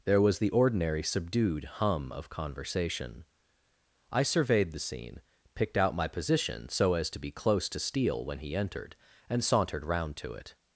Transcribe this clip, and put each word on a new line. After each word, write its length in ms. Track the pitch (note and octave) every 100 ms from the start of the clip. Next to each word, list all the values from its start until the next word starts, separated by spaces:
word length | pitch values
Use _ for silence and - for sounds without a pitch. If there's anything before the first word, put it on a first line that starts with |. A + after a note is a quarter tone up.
There 160 | - G2+
was 180 | G#2 F#2+
the 100 | G#2
ordinary 540 | A2+ B2+ G#2+ E2 D#2
subdued 600 | - G2 E2+ A#2 G#2+ D2+
hum 460 | - - G#2 E2 C2
of 180 | C#2 -
conversation. 960 | - D2+ C2+ C2+ F#2 E2+ - B1 A1 - _ _ _ _ _ _ _ _
I 120 | B2
surveyed 480 | C#3 E3+ B2+ A2+ F2+
the 80 | D2+
scene, 420 | - B1 A#1 A#1+ _ _ _
picked 220 | - G#2+ G2+
out 180 | F#2+
my 120 | E2 D#2+
position 640 | - E2+ D#3 - A1+ A#1+
so 240 | - F#2+
as 140 | E2+ D#2
to 80 | -
be 120 | C#2+
close 380 | - A2+ G#2 -
to 100 | -
Steele 460 | - C#3 A#2+ A#1+
when 140 | B1+ C#2
he 160 | D2
entered, 400 | E2+ G2+ - - - _ _ _
and 140 | A#2+
sauntered 420 | - A#2 F#2 D#2
round 300 | D2+ E2+ D#2 D2+
to 160 | B1
it. 220 | A1 - - _